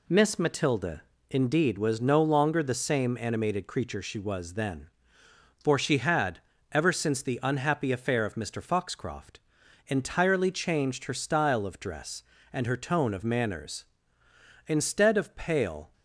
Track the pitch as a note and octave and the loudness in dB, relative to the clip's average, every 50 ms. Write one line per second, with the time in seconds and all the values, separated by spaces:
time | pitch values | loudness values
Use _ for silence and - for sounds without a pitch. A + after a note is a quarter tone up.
0 | _ _ E3+ G3+ G#3+ G3+ - - E3+ - - - - C#3 A#2+ G2 F#2 F2 D#2 D2+ | _ _ 4 4 4 4 2 -2 -2 -2 0 0 0 2 2 0 -2 -6 -8 -8
1 | - _ _ _ _ _ - C3+ C3 B2 C3 E3 D#3+ B2 G2 G2 G#2 A2+ A2 A2 | -14 _ _ _ _ _ 0 0 2 2 2 2 2 2 2 2 0 0 0 2
2 | A#2+ C3+ C#3+ D#3 D#3+ D#3 D3+ D3 D3 D#3 D#3+ E3+ D3+ C3 B2 B2+ - - D#3 C#3 | 2 4 4 4 4 4 4 4 4 4 2 0 0 0 -2 -2 0 -2 0 0
3 | B2+ B2 B2 A2+ A#2 A#2 A2+ A2 A2 G#2+ G2 G2+ F2+ - - C#3 A#2 - - G2+ | 0 0 -2 -2 -2 -2 0 0 0 0 -2 -2 -6 -4 -4 -4 -2 -2 -6 -8
4 | F2+ - - A2 F#2+ G#2 G2 F#2 F2 E2+ F2 A2 A2 G#2 E2+ D2 C#2+ - _ _ | -8 -8 -8 -6 -4 -4 -6 -6 -6 -8 -6 -4 -4 -4 -4 -8 -12 -18 _ _
5 | _ _ _ _ - - - - _ _ _ _ - D3 C#3+ C3+ - - D3+ C3 | _ _ _ _ -20 -20 -20 -20 _ _ _ _ 2 2 2 2 4 2 2 2
6 | A2 D#3+ E3+ D3 G#2 F#2 E2+ - _ _ _ _ _ _ - D3+ D#3 F#3 D#3+ - | 4 2 2 2 0 -2 -4 -10 _ _ _ _ _ _ 0 2 2 4 2 2
7 | - D#3+ C#3 C3+ - C#3 A#2+ A#2 - C3+ C#3+ C#3 C3 D#3 D3 - - C3 B2 B2 | 0 -2 -2 -2 -2 -4 -4 -2 -2 -2 -2 0 0 -2 -2 0 0 -2 -2 -2
8 | - - B2+ A#2 A2 G2+ - A2+ G#2+ - - G#2 - - E3+ F3+ - - - - | 0 0 2 2 2 0 -2 -6 -6 -6 -8 -10 -4 0 -2 -2 0 -4 -12 -10
9 | - F2 D2 C#2+ - - - - _ _ _ _ _ - - _ _ - C#3 C3+ | -8 -10 -10 -10 -16 -20 -20 -20 _ _ _ _ _ -20 -20 _ _ -2 -2 -2
10 | B2+ - - F3+ F3+ F#3+ F#3+ F#3 F#3 F#3+ F3+ - - F3+ E3 D3+ C#3 C3 B2+ - | -2 0 0 2 4 4 4 2 2 0 -2 -2 -4 -2 0 0 0 -2 -4 -6
11 | - - B2+ - - - E3 D3+ D3+ D3 C3 A2 G2+ F#2+ D#2+ - - G2 D#2+ C#2 | -8 -8 -6 -6 -4 -2 0 2 2 2 2 0 -2 -4 -8 -8 -10 -8 -8 -8
12 | C2 - - - _ _ _ - - _ - C3+ A#2+ A2+ B2+ B2 - - F3 E3+ | -10 -12 -14 -14 _ _ _ -20 -20 _ -6 -4 -2 -2 -2 -4 -2 -2 0 2
13 | C#3+ A#2 G2+ F#2 G#2 A2+ A#2 A#2+ A#2+ G#2+ F#2 D#2 D2 - - - - _ _ _ | 2 0 0 -2 -2 0 0 0 0 0 -2 -6 -10 -12 -14 -14 -14 _ _ _
14 | _ _ _ _ _ _ _ _ - - - - _ - D#3+ D3+ D3 - - - | _ _ _ _ _ _ _ _ -20 -20 -20 -20 _ -2 0 0 0 0 2 4
15 | G3+ G#3+ G#3 G#3 E3+ - _ - - - E3 D3 A2+ F2+ D#2 D2+ D#2 - _ _ | 4 6 6 4 -2 -2 _ -10 -4 -2 0 0 0 0 -4 -10 -14 -16 _ _